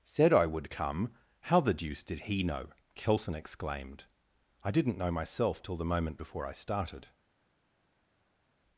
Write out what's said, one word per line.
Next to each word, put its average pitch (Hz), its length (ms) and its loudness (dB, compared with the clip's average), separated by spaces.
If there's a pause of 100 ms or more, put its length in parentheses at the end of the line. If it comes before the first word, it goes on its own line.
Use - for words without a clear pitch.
"Said 165 300 6
I 87 140 6
would 80 240 -4
come! 82 420 -2 (300)
How 175 180 4
the 123 140 2
deuce 78 300 -6
did 80 180 -6
he 101 200 0
know?" 76 300 -2 (220)
Kelson 107 400 0
exclaimed. 71 720 -8 (580)
"I 101 80 -2
didn't 123 260 2
know 90 140 0
myself 90 500 0
till 92 160 -6
the 82 160 -2
moment 82 280 0
before 76 280 -8
I 69 60 -8
started." 90 560 -6 (1700)